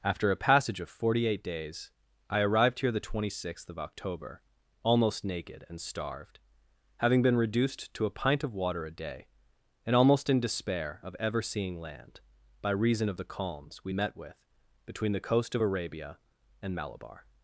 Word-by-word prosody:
After 100 +1 +2
a - - +3
passage 135 -6 +5
of 85 - -8
forty 115 0 +1
eight 105 -2 -1
days, 80 -3 -7 0.4
I 105 - +2
arrived 110 +5 +5
here 130 -2 +2
the 110 - -1
twenty 105 -2 -4
sixth 85 -1 -8
of - - -12
October, - - -8 0.4
almost 115 -2 +4
naked 90 -4 -7
and 85 0 -11
starved, 85 - -8 0.6
having 125 +1 +5
been 125 -1 +5
reduced 120 +4 0
to 110 - +1
a - - -6
pint 135 +7 +1
of 140 -6 -3
water 90 -3 -2
a 80 - -9
day, 80 - -10 0.6
and 115 - +2
almost 135 +3 +7
in 130 -2 +5
despair 90 -9 -3
of 90 0 -10
ever 110 +1 0
seeing 95 -6 -4
land, 80 -3 -13 0.4
by - - 0
reason 110 +1 +2
of 95 - -7
the - - -7
calms 85 -7 -8
we 95 - -5
met 100 +2 -1
with - - -16 0.4
between 105 -2 -2
the 95 - -1
coast 115 +1 0
of 115 - +2
Arabia 90 -7 -2 0.4
and 95 -2 -5
Malabar. 75 -4 -10
105 Hz, 180 wpm, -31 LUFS, 90-115 Hz, 0.6 s, almost